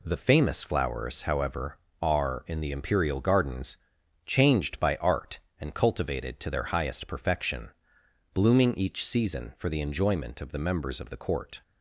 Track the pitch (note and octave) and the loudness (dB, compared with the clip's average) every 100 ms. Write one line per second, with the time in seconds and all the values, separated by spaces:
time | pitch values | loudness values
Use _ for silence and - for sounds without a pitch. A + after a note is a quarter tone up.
0 | E2 E2 - D3+ C3 - - D2 B1+ A#1 | -4 -2 4 4 4 0 -2 0 0 -4
1 | A#1 - - D2 C#2 C2+ C2+ - _ _ | -4 -2 0 0 0 -4 -8 -10 _ _
2 | D#2+ D2+ C#2 B1+ - D#2+ D#2 C#2 - G2+ | 0 2 0 -4 -6 -4 -4 -6 0 2
3 | D#2+ C#2 F#2 G2 C#2+ B1+ C2 - _ _ | 2 0 2 2 2 -4 -6 -6 _ _
4 | _ _ - - C#3 A#2+ D#2 - D2+ - | _ _ -2 4 6 4 0 -2 -2 2
5 | F2 D2+ - - _ _ D2 - A#2 - | 2 0 -4 -16 _ _ -10 0 0 2
6 | C#2+ C2+ B1+ B1+ - C2+ - E2+ D2 - | -2 -2 -6 -8 -4 -4 -2 -2 -2 -6
7 | - C#2 - F2 - B1+ A1 _ _ _ | -8 -4 -2 -2 -4 -6 -12 _ _ _
8 | _ _ _ F#2+ G#2+ B2+ B2 - G2 - | _ _ _ 2 6 6 4 2 -2 -2
9 | - A#2+ G#2+ C2+ A#1+ - F2 D2+ D2 D2 | -2 0 0 -4 -8 -6 -4 -2 -2 0
10 | G2 F2+ A#1+ A#1+ C2+ C#2+ D#2+ F#2 C2+ C2 | 0 0 -4 -10 -8 -4 -2 -2 -2 -6
11 | C2 - - E2 - - _ _ | -8 -8 -4 -4 -4 -16 _ _